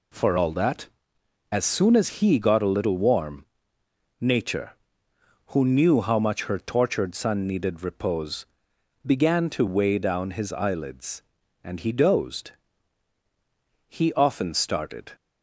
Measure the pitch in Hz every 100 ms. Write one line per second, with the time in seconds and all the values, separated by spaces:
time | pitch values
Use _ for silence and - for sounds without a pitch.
0 | _ - 110 87 85 80 110 - - _
1 | _ _ _ _ _ 104 - - 202 233
2 | 185 - 208 135 104 107 101 98 104 92
3 | 110 110 76 73 - _ _ _ _ _
4 | _ _ 123 123 - 76 60 _ _ _
5 | _ _ _ _ _ 143 131 131 170 135
6 | 98 113 107 104 - 98 - 120 123 -
7 | 95 - 117 101 95 95 95 82 90 -
8 | 101 82 78 - - _ _ _ _ _
9 | 127 131 156 170 165 - 104 95 101 101
10 | 95 90 95 90 101 87 101 87 69 65
11 | - - _ _ _ _ 92 90 113 123
12 | 160 156 64 - - - _ _ _ _
13 | _ _ _ _ _ _ _ _ _ -
14 | 165 - 143 - 92 80 - 82 76 58
15 | - - _ _